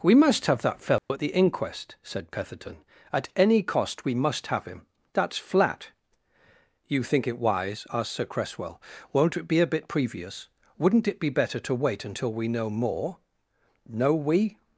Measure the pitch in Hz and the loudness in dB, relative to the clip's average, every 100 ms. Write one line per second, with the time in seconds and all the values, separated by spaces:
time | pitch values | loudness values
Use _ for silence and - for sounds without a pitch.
0 | 170 247 302 - - 127 131 - - 120 | 8 8 8 4 2 2 0 -4 0 0
1 | - 135 147 180 185 - 85 - - - | 0 -4 0 2 2 2 -6 -8 -16 -20
2 | - 98 87 - 95 87 - 82 _ _ | -10 -10 -8 -8 -8 -10 -14 -16 _ _
3 | _ 143 - - 202 226 - 135 101 - | _ -4 -2 2 6 6 4 0 0 -4
4 | 139 120 147 - - 113 - 90 _ _ | -2 0 0 -2 -4 -6 -6 -16 _ _
5 | _ - 180 - - 190 180 - - _ | _ -2 -2 -6 0 2 2 0 -14 _
6 | _ _ _ _ _ _ _ _ _ 139 | _ _ _ _ _ _ _ _ _ -4
7 | 117 147 123 117 117 95 95 110 - 120 | 0 0 0 -2 0 0 -4 -8 -6 -6
8 | 110 - 120 - - - 85 - - - | -4 -6 -4 -4 -6 -8 -12 -12 -20 -20
9 | - 135 160 175 165 160 165 156 - 156 | -2 2 2 0 -2 0 2 -2 -4 -4
10 | 123 - 90 - - _ _ _ 165 226 | -4 -6 -12 -14 -18 _ _ _ 2 4
11 | 202 - 151 131 120 120 - 123 135 101 | 2 -2 -2 0 -2 -4 -4 -2 -2 -2
12 | 110 - 123 110 113 117 110 107 120 82 | -8 -6 -6 -4 -4 -2 -4 -4 -4 -4
13 | 147 185 _ _ _ _ _ _ - 110 | -6 -8 _ _ _ _ _ _ -12 -2
14 | 135 156 147 175 214 - _ | 0 0 0 0 0 -6 _